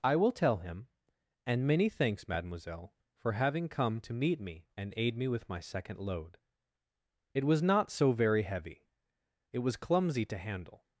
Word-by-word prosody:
"I 130 Hz, +3 st, +5 dB
will 210 Hz, +9 st, +6 dB
tell 120 Hz, -, +3 dB
him, 90 Hz, +6 st, -11 dB, 0.6 s
and 120 Hz, +2 st, +1 dB
many 160 Hz, +8 st, +5 dB
thanks, 115 Hz, -, -1 dB
Mademoiselle, 85 Hz, 0 st, -7 dB, 0.2 s
for 115 Hz, -, -2 dB
having 140 Hz, +9 st, +1 dB
come 115 Hz, -7 st, -1 dB
to 115 Hz, +3 st, -9 dB
meet 150 Hz, +8 st, +1 dB
me 85 Hz, -4 st, -11 dB
and 100 Hz, 0 st, -8 dB
aid 115 Hz, +1 st, +1 dB
me 130 Hz, +2 st, -2 dB
with 120 Hz, -3 st, -3 dB
my 90 Hz, -2 st, -6 dB
second 85 Hz, -, -8 dB
load. 90 Hz, -4 st, -7 dB, 1.0 s
It 135 Hz, +1 st, 0 dB
was 155 Hz, +2 st, +5 dB
not 195 Hz, +3 st, +4 dB
so 145 Hz, -9 st, +5 dB
very 110 Hz, -3 st, +4 dB
heavy, 90 Hz, -5 st, -8 dB, 0.6 s
it -, -, -3 dB
was 125 Hz, -2 st, 0 dB
clumsy 170 Hz, -9 st, +2 dB
to 110 Hz, -, -7 dB
handle." 95 Hz, -3 st, -9 dB
115 Hz, 175 wpm, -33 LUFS, 95-140 Hz, 1.0 s, will